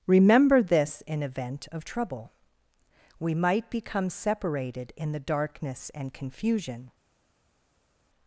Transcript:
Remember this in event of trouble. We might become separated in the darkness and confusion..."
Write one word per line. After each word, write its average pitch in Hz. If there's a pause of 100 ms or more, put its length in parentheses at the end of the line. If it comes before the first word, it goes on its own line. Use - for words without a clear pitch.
Remember 226
this 160
in 156
event 131
of 160
trouble. 147 (880)
We 165
might 180
become 208
separated 139
in 151
the 151
darkness 147
and 135
confusion..." 135 (1400)